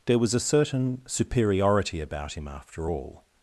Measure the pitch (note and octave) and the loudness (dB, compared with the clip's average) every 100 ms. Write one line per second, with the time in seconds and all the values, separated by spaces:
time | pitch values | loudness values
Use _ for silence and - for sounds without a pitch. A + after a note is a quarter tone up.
0 | - A#2+ A#2 A#2+ - D3+ D3 C3 B2+ B2+ | 2 2 4 0 2 2 2 0 -2 -4
1 | - - A2+ A#2+ G#2+ F#2+ G2 G#2 F#2 E2+ | -8 -4 0 2 2 4 4 4 2 -6
2 | D2 D2+ D2 - D2 C#2+ - - D#2+ D#2 | -6 -8 -8 -10 -10 -12 -14 -6 -4 -4
3 | B1+ - _ _ | -6 -16 _ _